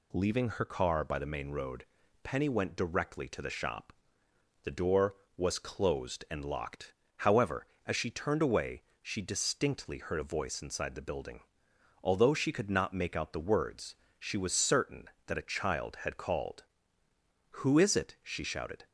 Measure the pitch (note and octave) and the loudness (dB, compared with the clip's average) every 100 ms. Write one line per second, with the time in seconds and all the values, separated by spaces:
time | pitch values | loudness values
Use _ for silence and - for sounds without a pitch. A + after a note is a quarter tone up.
0 | _ - G2+ A2+ B2 - - - F#2 D#2+ | _ 0 2 2 0 -2 -6 2 2 2
1 | D2 C#2+ C#2+ D2+ C#2 C#2+ C2+ B1+ - _ | 0 -2 -2 -6 -4 -4 -6 -8 -14 _
2 | _ _ - C3+ D3 A2 F#2 F2 F2+ F2 | _ _ -4 0 2 2 0 0 2 2
3 | E2+ - C2+ - C2+ - C#2 G#1+ - _ | 0 -6 -8 -6 -6 -4 -4 -4 -12 _
4 | _ _ _ _ _ _ - D2 F2+ F#2+ | _ _ _ _ _ _ -8 0 4 6
5 | G2+ - _ - F2 - - - G2 C#2+ | 4 0 _ -2 0 0 -8 2 2 2
6 | B1+ - - D#2 C#2+ C#2 A1+ - - _ | -2 -10 -8 -6 -4 -4 -6 -12 -18 _
7 | _ - G#2 G#2+ G#2+ B1+ - _ - A2 | _ 2 6 6 4 -2 -10 _ -6 -4
8 | A#2+ - - D3+ D#3 G2 C2 B1+ _ _ | -4 -4 -2 2 4 4 2 -8 _ _
9 | - - F2+ G2 - - C#3+ C3 - C#2+ | -8 -6 -4 -2 -2 0 0 0 -8 -10
10 | - E2 D2 D#2 C2 - C#2+ - C#2 C2 | -4 -4 -2 -2 -2 -6 -8 -6 -6 -6
11 | C2 C#2+ - A#1 _ _ _ _ _ _ | -8 -8 -8 -16 _ _ _ _ _ _
12 | - F#2 A#2+ D3+ - C#3+ G2+ F#2+ F#2+ F#2+ | 0 6 6 4 -2 -4 0 0 0 -2
13 | F2 E2 D#2 E2+ E2 G#2 A#1+ G#1+ - - | -2 -2 -4 -4 2 2 2 -6 -16 -16
14 | _ _ - G#2 F2+ - - C#3 - C2+ | _ _ -6 -2 0 0 4 2 2 -10
15 | - _ - D#2+ - - G2 D2+ A#1 - | -18 _ -6 -6 -4 -2 0 0 -2 -6
16 | - - - E2 G1+ - _ _ _ _ | -8 -6 -2 -2 -2 -10 _ _ _ _
17 | _ _ _ _ _ - C3 D3 G3+ - | _ _ _ _ _ -2 4 6 6 4
18 | - - - - D#2 - A#1 - - | 0 -14 -10 -8 -6 -6 -6 -10 -14